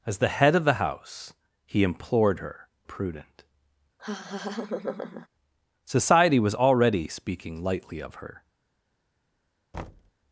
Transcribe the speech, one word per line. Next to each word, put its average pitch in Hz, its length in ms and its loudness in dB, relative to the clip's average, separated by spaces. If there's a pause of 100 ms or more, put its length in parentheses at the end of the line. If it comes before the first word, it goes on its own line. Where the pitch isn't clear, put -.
As 107 140 -4
the 110 120 2
head 147 260 4
of 170 100 0
the 123 160 2
house - 520 -8 (320)
he 104 180 2
implored 101 560 0
her - 280 -14 (140)
prudent. - 640 -10 (2500)
Society 165 540 4
was 107 160 2
already 120 560 4
speaking 82 540 -10
lightly 92 380 -6
of 69 160 -12
her. - 260 -16 (1900)